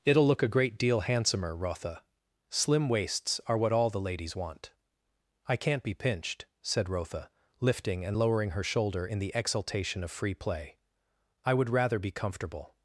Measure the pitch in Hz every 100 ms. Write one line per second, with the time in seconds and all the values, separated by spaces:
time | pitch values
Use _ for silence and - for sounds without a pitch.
0 | - 147 143 139 123 131 131 107 120 117
1 | 95 123 110 101 85 82 90 80 - 82
2 | _ _ _ _ _ - - 151 143 113
3 | 90 - - - - 113 110 113 117 104
4 | 98 87 82 92 85 80 - _ _ _
5 | _ _ _ _ - 123 - 139 117 92
6 | 131 92 - - - _ - - 90 90
7 | 82 80 - _ _ _ 127 120 - 90
8 | 92 104 113 110 104 87 92 120 104 92
9 | 90 104 98 117 110 110 - 104 92 98
10 | 87 - 104 95 - 80 82 _ _ _
11 | _ _ _ _ 127 131 123 123 123 110
12 | 98 - 107 - 90 82 - _